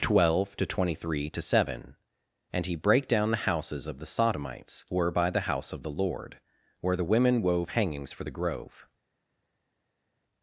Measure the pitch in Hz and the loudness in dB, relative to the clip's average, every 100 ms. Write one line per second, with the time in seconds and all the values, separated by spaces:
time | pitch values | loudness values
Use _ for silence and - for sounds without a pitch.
0 | - 104 85 82 98 - 92 - 90 78 | 4 6 6 4 0 -2 -2 0 0 -2
1 | 82 76 73 - - 113 90 60 64 - | -2 -2 -2 -4 2 2 2 -4 -10 -20
2 | _ _ _ _ _ 90 90 82 101 123 | _ _ _ _ _ -4 -2 0 4 4
3 | 139 110 107 113 - 85 - 73 67 69 | 4 2 2 0 0 -2 -2 -6 -6 -8
4 | 78 - 113 87 69 57 - - - 90 | -6 0 0 0 -6 -10 -10 -12 -4 0
5 | 87 85 87 92 95 67 - 71 78 73 | 2 2 2 0 -2 -4 -4 -8 -6 -2
6 | 95 62 55 - _ _ _ _ 92 90 | -2 -4 -10 -16 _ _ _ _ -2 0
7 | 85 110 127 123 90 87 87 - 95 73 | 2 4 4 4 2 2 0 0 0 -2
8 | 71 - 76 71 87 65 57 - - _ | -8 -8 -8 -4 -4 -4 -10 -18 -20 _
9 | _ _ _ _ _ _ _ _ _ _ | _ _ _ _ _ _ _ _ _ _
10 | _ _ _ _ | _ _ _ _